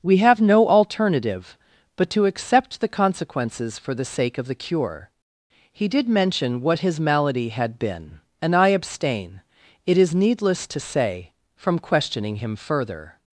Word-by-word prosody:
We 190 Hz, +2 st, +5 dB
have 235 Hz, +3 st, +6 dB
no 215 Hz, +1 st, +7 dB
alternative 140 Hz, -, +2 dB, 0.4 s
but 185 Hz, -1 st, 0 dB
to 210 Hz, -1 st, +2 dB
accept 250 Hz, +7 st, +1 dB
the 225 Hz, -, +1 dB
consequences 135 Hz, -, -3 dB
for 135 Hz, -, -7 dB
the 135 Hz, +1 st, -5 dB
sake 120 Hz, 0 st, -3 dB
of 130 Hz, -, -6 dB
the 130 Hz, -, -5 dB
cure." 165 Hz, +2 st, -5 dB, 0.6 s
He 210 Hz, -, -3 dB
did 275 Hz, +4 st, 0 dB
mention 180 Hz, -, +1 dB
what 165 Hz, +3 st, +1 dB
his 180 Hz, -4 st, -2 dB
malady 145 Hz, -6 st, +1 dB
had 115 Hz, 0 st, -4 dB
been; 85 Hz, -9 st, -8 dB, 0.2 s
and 165 Hz, +2 st, +1 dB
I 190 Hz, +2 st, +7 dB
abstain, 120 Hz, -, -3 dB, 0.4 s
it 180 Hz, 0 st, +3 dB
is 185 Hz, -3 st, +5 dB
needless 200 Hz, -2 st, +1 dB
to 150 Hz, -, -7 dB
say, 90 Hz, -, -4 dB, 0.2 s
from 180 Hz, -2 st, -1 dB
questioning 135 Hz, -, -2 dB
him 110 Hz, 0 st, -7 dB
further. 105 Hz, -, -6 dB
155 Hz, 155 wpm, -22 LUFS, 115-190 Hz, 0.6 s, no